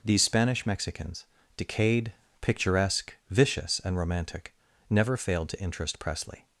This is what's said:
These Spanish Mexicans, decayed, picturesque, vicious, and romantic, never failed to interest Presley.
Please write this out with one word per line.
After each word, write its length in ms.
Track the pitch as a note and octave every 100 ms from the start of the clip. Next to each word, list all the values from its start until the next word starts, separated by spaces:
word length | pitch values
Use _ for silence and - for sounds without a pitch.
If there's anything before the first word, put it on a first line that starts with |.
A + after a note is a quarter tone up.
These 200 | A2 G#2
Spanish 420 | - A2+ A#2+ B2
Mexicans, 600 | A2+ G2 - - E2+ E2+ - _ _ -
decayed, 560 | - - A2 A#2 A2+ - _ _
picturesque, 720 | - A2+ - F#2 F#2+ - - - _
vicious, 500 | F#2+ C#3 - E2+ -
and 120 | F#2+ F2+
romantic, 580 | E2+ F2 E2 - - _ _ _ _
never 260 | G#2 A2
failed 340 | B2+ - F2 D#2+
to 100 | -
interest 400 | F#2 - D#2+ -
Presley. 460 | - D2+ - - _ _